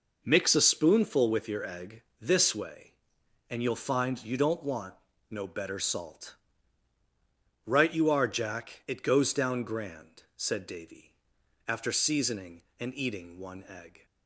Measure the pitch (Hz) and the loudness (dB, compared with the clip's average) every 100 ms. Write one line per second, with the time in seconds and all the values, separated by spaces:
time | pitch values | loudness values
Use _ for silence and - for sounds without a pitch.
0 | _ _ - 160 - 156 - - 156 220 | _ _ 4 4 6 4 4 4 6 6
1 | 214 143 117 110 - 104 104 87 92 113 | 4 4 4 2 -2 -6 -6 -8 -12 -16
2 | _ _ 113 180 - 107 87 73 - _ | _ _ 0 4 4 0 -8 -12 -20 _
3 | _ _ _ _ _ 120 120 113 - 127 | _ _ _ _ _ -2 -2 -2 -2 0
4 | 127 120 107 127 147 165 143 123 95 - | 0 -4 -4 0 2 0 -2 -4 -6 -16
5 | _ _ _ 104 95 92 95 95 - 92 | _ _ _ -8 -6 -6 -6 -4 -4 -4
6 | 82 - - - _ _ _ _ _ _ | -8 -14 -20 -20 _ _ _ _ _ _
7 | _ _ _ _ _ _ - 135 165 165 | _ _ _ _ _ _ 0 4 4 4
8 | 156 143 127 120 110 110 - - - 123 | 4 4 2 0 -4 -6 -10 -16 -10 -6
9 | - 135 135 - 131 123 110 110 101 80 | 4 4 4 2 0 -2 -4 -4 -6 -12
10 | - - _ - - 107 90 90 82 - | -20 -20 _ -10 -4 -4 -4 -12 -12 -20
11 | _ _ _ _ _ _ - 117 120 - | _ _ _ _ _ _ -6 -2 -2 0
12 | - 151 127 107 90 85 _ _ 120 131 | 2 2 0 -4 -8 -16 _ _ -8 -4
13 | 127 101 85 87 92 92 92 90 85 87 | -6 -6 -12 -12 -12 -12 -14 -16 -18 -20
14 | _ _ | _ _